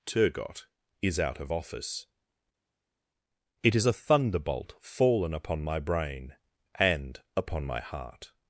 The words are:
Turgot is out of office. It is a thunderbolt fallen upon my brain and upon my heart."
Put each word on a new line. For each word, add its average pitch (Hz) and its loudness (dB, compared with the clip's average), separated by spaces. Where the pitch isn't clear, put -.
Turgot - 0
is 90 2
out 71 -2
of 76 -4
office. - -6
It 117 6
is 110 4
a 123 6
thunderbolt 90 0
fallen 110 2
upon 78 -4
my 78 -2
brain 73 -4
and 76 2
upon 80 -2
my 60 -4
heart." - -12